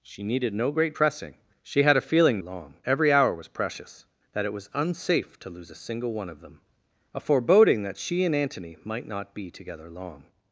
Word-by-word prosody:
She 100 - -14
needed 120 0 -2
no 120 +6 -1
great 160 0 0
pressing; 150 0 -1 0.3
she 140 - +1
had 145 -1 +6
a 135 - -1
feeling 160 -9 +5
long 85 -6 -13
every 145 +4 +3
hour 140 -1 +5
was 80 -1 -14
precious, - - -8 0.3
that - - -2
it 105 - -3
was 100 -1 -11
unsafe 175 +4 -2
to 95 - -12
lose 85 -1 -15
a - - -16
single 115 +1 -5
one 105 -4 -6
of 85 - -15
them: - - -20 0.5
a - - -6
foreboding 145 - +5
that 95 -1 -7
she 180 +1 -2
and 165 -4 +1
Antony 95 - -5
might 110 +3 -7
not 100 -1 -9
be 95 -4 -10
together 85 -1 -14
long. 85 -5 -13
115 Hz, 205 wpm, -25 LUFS, 95-145 Hz, 0.5 s, had